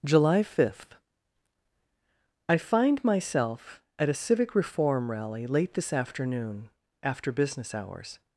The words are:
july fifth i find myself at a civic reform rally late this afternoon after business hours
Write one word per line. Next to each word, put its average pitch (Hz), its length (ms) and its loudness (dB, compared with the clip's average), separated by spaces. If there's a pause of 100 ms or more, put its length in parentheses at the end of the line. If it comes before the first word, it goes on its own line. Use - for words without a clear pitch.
july 156 380 6
fifth - 540 0 (1500)
i 170 80 4
find 254 480 2
myself 147 760 -2 (160)
at 151 100 2
a 147 60 0
civic 233 420 0
reform 139 560 0
rally 110 380 -6
late 151 260 0
this - 180 -4
afternoon 123 800 -4 (320)
after 135 300 -4
business 135 420 -2
hours 95 460 -10 (160)